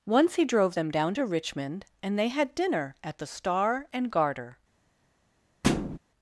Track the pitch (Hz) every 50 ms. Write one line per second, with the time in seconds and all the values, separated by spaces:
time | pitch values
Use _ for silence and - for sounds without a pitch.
0 | _ 202 220 262 320 349 - - 320 254 240 220 190 185 180 175 160 156 151 156
1 | 156 170 202 277 277 214 175 160 160 - - 147 139 139 156 196 - _ _ _
2 | - 196 202 208 214 240 247 294 294 262 _ - 359 381 262 165 143 135 - _
3 | - 156 - - 156 - - - - 190 180 185 202 220 240 262 285 _ - 254
4 | 247 240 - 170 156 143 135 131 120 120 123 _ _ _ _ _ _ _ _ _
5 | _ _ _ _ _ _ _ _ _ _ _ _ - - - - - - - -
6 | _ _ _ _